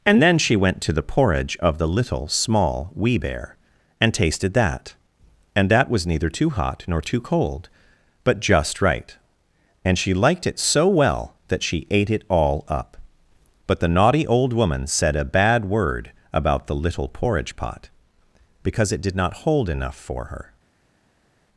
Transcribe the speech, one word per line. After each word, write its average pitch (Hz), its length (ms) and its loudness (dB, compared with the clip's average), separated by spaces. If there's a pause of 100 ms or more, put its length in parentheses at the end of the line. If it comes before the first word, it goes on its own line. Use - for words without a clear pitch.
And 208 160 6
then 170 160 6
she 131 180 2
went 95 260 2
to - 100 -2
the 78 100 0
porridge 78 580 0
of 80 180 2
the 82 100 0
Little, 82 400 -2
Small, 85 680 0
Wee 113 220 0
Bear, 67 380 -8 (440)
and - 140 2
tasted 90 400 -2
that, 90 400 -2 (600)
and 98 140 2
that 117 220 2
was 92 160 -2
neither 82 240 0
too 156 200 -2
hot 69 380 -4
nor 82 140 0
too - 180 -2
cold, 120 480 -4 (560)
but 104 160 0
just 80 400 2
right; 73 340 0 (720)
and 90 140 2
she 95 160 -2
liked 127 320 2
it - 120 -4
so 160 300 2
well 123 480 0 (120)
that 90 140 -2
she - 280 -4
ate 101 200 2
it 107 200 -2
all 73 400 2
up; 65 260 -6 (680)
but - 140 0
the 85 100 2
naughty 113 360 4
old 123 280 0
woman 78 320 0
said 73 300 0
a 73 100 0
bad 104 400 2
word 85 480 -4 (180)
about 71 340 0
the 76 100 -4
little 73 340 -4
porridge - 480 -4
pot, - 320 -10 (760)
because 104 300 0
it 76 80 -6
did 95 140 -4
not 90 280 -4
hold 147 240 0
enough 67 280 -6
for 62 320 -10
her. - 260 -16 (1040)